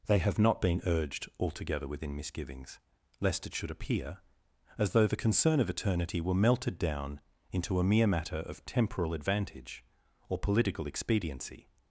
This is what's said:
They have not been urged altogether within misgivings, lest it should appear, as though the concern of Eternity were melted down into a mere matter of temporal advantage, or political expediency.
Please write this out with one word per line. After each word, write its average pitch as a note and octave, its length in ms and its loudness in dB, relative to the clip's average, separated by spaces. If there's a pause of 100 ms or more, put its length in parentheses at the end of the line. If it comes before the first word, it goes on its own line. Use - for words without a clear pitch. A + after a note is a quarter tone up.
They G#2 140 4
have F2 200 2
not A2 220 4
been E2+ 240 2
urged D#2+ 440 0 (100)
altogether D#2 480 -2
within C#2+ 280 -6
misgivings, C2+ 640 -10 (400)
lest F#2+ 260 0
it F#2+ 100 -8
should - 160 -6
appear, D#2+ 480 -4 (580)
as G#2 140 2
though A2 160 6
the G#2 80 0
concern D3 440 2
of G2 100 2
Eternity F2 520 0
were F2+ 120 0
melted A2 440 2
down D2 440 -2 (300)
into F2+ 280 0
a F2+ 40 2
mere G#2+ 240 4
matter E2 300 0
of - 280 -8
temporal F#2+ 480 0
advantage, E2 680 -4 (460)
or F#2 80 0
political G2+ 500 0
expediency. - 800 -4 (240)